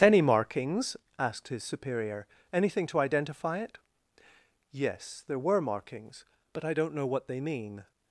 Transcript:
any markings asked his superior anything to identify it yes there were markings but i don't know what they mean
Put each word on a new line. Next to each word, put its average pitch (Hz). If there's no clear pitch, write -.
any 202
markings 135
asked -
his 117
superior 110
anything 180
to 160
identify 151
it -
yes 131
there 143
were 180
markings 110
but 156
i 160
don't 156
know 143
what 127
they 131
mean 113